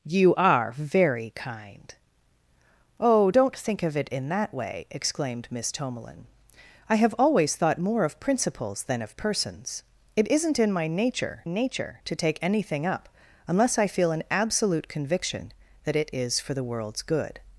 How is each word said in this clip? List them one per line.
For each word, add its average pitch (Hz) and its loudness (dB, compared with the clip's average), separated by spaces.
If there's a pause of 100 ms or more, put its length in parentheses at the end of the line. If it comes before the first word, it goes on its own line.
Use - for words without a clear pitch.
"You 180 6
are 143 4
very 139 2
kind!" 107 -14 (1040)
"Oh, 220 6
don't 254 4
think - -4
of 151 0
it 139 -2
in 135 -4
that 196 -2
way!" 98 -6
exclaimed 123 -6
Miss 120 -6
Tomalin. 123 -10 (640)
"I 220 4
have 214 4
always 240 4
thought 160 2
more 196 0
of - -4
principles 135 -2
than 120 -2
of - -12
persons. 104 -6 (340)
It 214 4
isn't 311 2
in 220 4
my 165 0
nature 190 -2
nature 220 -4
to 165 -4
take 156 -2
anything 170 -2
up 180 -4 (400)
unless 208 2
I 214 2
feel 175 0
an 160 -4
absolute 196 0
conviction 143 -4 (320)
that 151 -2
it 151 -2
is 123 -2
for - -6
the 131 -4
world's 113 -6
good. - -4 (180)